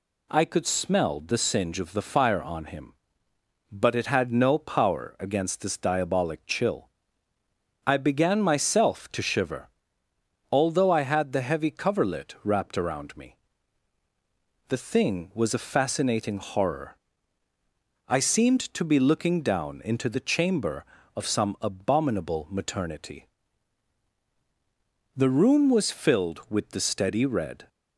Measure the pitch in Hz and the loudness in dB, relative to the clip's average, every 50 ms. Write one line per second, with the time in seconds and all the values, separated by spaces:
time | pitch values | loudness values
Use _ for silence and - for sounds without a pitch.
0 | _ _ _ _ _ _ - 151 165 - - 175 147 - - - - - 185 196 | _ _ _ _ _ _ 2 2 2 2 0 -2 -2 0 -4 -4 -2 0 2 2
1 | 143 87 71 73 76 85 117 117 - - - 107 92 82 82 92 90 80 - 104 | 2 2 -2 -4 -2 -2 -2 0 0 0 0 0 -2 -2 -4 -6 -8 -4 -4 -6
2 | - - - 143 131 120 104 87 - - 85 80 78 - - 78 69 - _ _ | -6 0 2 2 4 4 2 0 -2 -6 -8 -8 -8 -10 -12 -14 -14 -16 _ _
3 | _ _ _ _ _ _ _ _ _ _ _ _ _ _ 104 98 117 120 117 120 | _ _ _ _ _ _ _ _ _ _ _ _ _ _ -4 2 2 2 2 2
4 | 113 117 143 131 127 123 117 120 127 131 147 156 _ - - 151 117 98 85 67 | -2 0 0 0 2 2 2 4 4 4 2 0 _ -2 0 2 4 4 2 0
5 | 60 - - _ 95 98 104 101 95 92 - - - 98 - - - 98 90 92 | -6 -12 -12 _ -8 -4 -2 -2 -2 -4 -6 -6 -6 -8 -8 -2 -2 0 0 0
6 | 92 85 95 92 90 82 78 - _ - - - 123 110 76 67 - _ _ _ | 0 0 0 0 0 0 -4 -10 _ -6 -4 0 0 -2 -2 -4 -12 _ _ _
7 | _ _ _ _ _ _ _ _ _ _ _ _ _ _ _ _ _ - 139 139 | _ _ _ _ _ _ _ _ _ _ _ _ _ _ _ _ _ 0 0 2
8 | 135 147 139 135 160 175 202 214 208 180 151 139 - - - 214 226 135 92 - | 2 0 2 2 2 2 2 2 2 2 2 2 0 0 2 4 4 4 2 -2
9 | - - - - - - - 110 95 76 78 64 - _ _ _ _ _ _ _ | -14 -10 -8 -6 -4 -2 0 -2 -2 -2 -6 -10 -12 _ _ _ _ _ _ _
10 | _ _ _ _ _ _ _ _ _ _ - 139 160 165 160 180 190 190 170 156 | _ _ _ _ _ _ _ _ _ _ 2 2 2 4 4 2 4 4 4 2
11 | 139 127 151 151 151 139 127 135 123 123 160 156 156 151 - - - 185 202 208 | 2 2 0 0 0 0 -2 -4 0 0 -2 0 0 -4 -4 -2 -2 0 2 2
12 | 139 95 82 69 69 - - - - 104 104 98 92 _ - 98 87 85 78 73 | 0 0 0 -6 -8 -12 -20 -6 -2 0 0 0 0 _ -4 -2 -2 -2 -4 -6
13 | 73 71 - - 65 62 _ _ _ _ _ _ _ _ _ _ _ _ _ _ | -10 -14 -16 -16 -18 -18 _ _ _ _ _ _ _ _ _ _ _ _ _ _
14 | _ _ _ _ _ _ _ _ _ _ _ _ _ _ 135 123 - - - 226 | _ _ _ _ _ _ _ _ _ _ _ _ _ _ -6 -6 -6 -2 0 0
15 | 220 135 98 87 82 - _ 107 117 107 - 117 - - - 147 131 127 - - | 2 2 -2 -4 -8 -10 _ -2 0 0 0 -4 -6 -2 -2 -2 0 0 -2 -2
16 | 143 127 117 110 - 113 101 98 - - - 104 98 87 73 67 69 - - _ | 0 0 0 -2 -2 -4 -6 -6 -8 -4 0 0 0 0 0 -6 -12 -16 -18 _
17 | _ _ _ _ _ _ _ _ _ _ _ _ _ _ _ _ _ _ _ _ | _ _ _ _ _ _ _ _ _ _ _ _ _ _ _ _ _ _ _ _
18 | _ - 123 135 131 - - 220 226 247 262 247 - - _ - 180 156 151 139 | _ -2 0 0 0 0 2 2 4 4 2 2 -2 -6 _ -6 0 2 4 4
19 | 127 135 156 - - 170 175 175 139 117 98 87 76 71 71 69 - 101 117 117 | 4 4 2 2 0 0 0 0 0 0 -2 0 -2 -6 -10 -10 -4 -4 -4 -2
20 | - 123 107 131 _ - - - 165 185 190 151 104 80 71 71 - _ - - | -2 -4 -4 -4 _ -2 0 0 0 0 0 -2 -2 -4 -6 -6 -12 _ -20 -20
21 | _ _ _ 107 - - - 127 107 101 98 _ - 104 95 92 98 - 131 156 | _ _ _ -8 -6 -4 -2 0 0 -2 -2 _ -6 -6 -6 -4 -2 0 2 2
22 | 160 139 113 95 85 82 82 78 76 82 98 98 92 - - 104 90 82 78 76 | 2 0 -2 -2 -2 -4 -4 -4 -4 -6 -8 -6 -6 -4 -6 -4 -6 -6 -8 -12
23 | - - 73 71 _ _ _ _ _ _ _ _ _ _ _ _ _ _ _ _ | -14 -16 -16 -18 _ _ _ _ _ _ _ _ _ _ _ _ _ _ _ _
24 | _ _ _ _ _ _ _ _ _ _ _ _ _ _ _ _ _ _ _ _ | _ _ _ _ _ _ _ _ _ _ _ _ _ _ _ _ _ _ _ _
25 | _ _ _ 131 135 131 131 139 190 254 285 294 294 269 254 220 190 - - - | _ _ _ 2 2 4 6 6 6 6 6 6 6 6 4 4 2 0 -6 0
26 | - 165 131 101 90 85 82 - - _ 107 104 - _ - 95 - - - - | 2 4 4 4 2 -2 -4 -10 -10 _ -2 -2 -2 _ -6 -4 -4 -4 -2 -2
27 | 104 98 104 110 131 139 117 90 78 65 62 - - _ _ _ _ _ _ | -2 -2 0 0 0 0 0 -2 -4 -4 -8 -16 -20 _ _ _ _ _ _